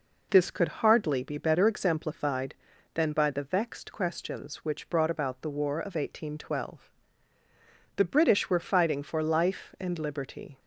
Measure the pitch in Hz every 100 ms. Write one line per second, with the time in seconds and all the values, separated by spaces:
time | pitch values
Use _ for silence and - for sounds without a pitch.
0 | _ _ _ 190 175 - 160 - 220 226
1 | 165 135 131 147 160 160 214 214 180 160
2 | - - 147 131 135 - _ _ _ -
3 | 156 151 151 143 139 185 240 - - -
4 | 180 - - 123 139 - 160 151 - 165
5 | 156 156 139 127 156 143 147 147 - 170
6 | 139 - 151 151 - 143 - - _ _
7 | _ _ _ _ _ _ _ _ _ -
8 | 185 277 320 220 - 175 - 185 170 143
9 | 143 160 156 160 180 196 - - 180 165
10 | 151 143 135 - - 143